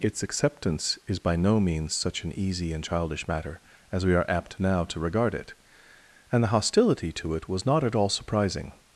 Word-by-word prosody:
Its 105 Hz, -1 st, -1 dB
acceptance 100 Hz, -, 0 dB
is 95 Hz, -, -3 dB
by 85 Hz, -1 st, +1 dB
no 100 Hz, +6 st, +4 dB
means 80 Hz, -5 st, 0 dB
such -, -, -1 dB
an -, -, -5 dB
easy 90 Hz, -4 st, -3 dB
and 80 Hz, 0 st, -6 dB
childish 85 Hz, -2 st, -3 dB
matter 80 Hz, -2 st, -5 dB, 0.3 s
as 95 Hz, 0 st, -2 dB
we 90 Hz, -1 st, +4 dB
are 90 Hz, -, +3 dB
apt 85 Hz, -1 st, -3 dB
now 95 Hz, -2 st, +2 dB
to 85 Hz, -, -7 dB
regard 105 Hz, +8 st, +1 dB
it, -, -, -9 dB, 0.8 s
and 120 Hz, -1 st, +4 dB
the -, -, +3 dB
hostility 110 Hz, -, +3 dB
to 80 Hz, 0 st, -4 dB
it 80 Hz, -, -7 dB
was 95 Hz, +3 st, -3 dB
not 155 Hz, +3 st, +4 dB
at 120 Hz, -, 0 dB
all 100 Hz, -3 st, +3 dB
surprising. 100 Hz, -, -1 dB
95 Hz, 200 wpm, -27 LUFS, 85-105 Hz, 0.8 s, no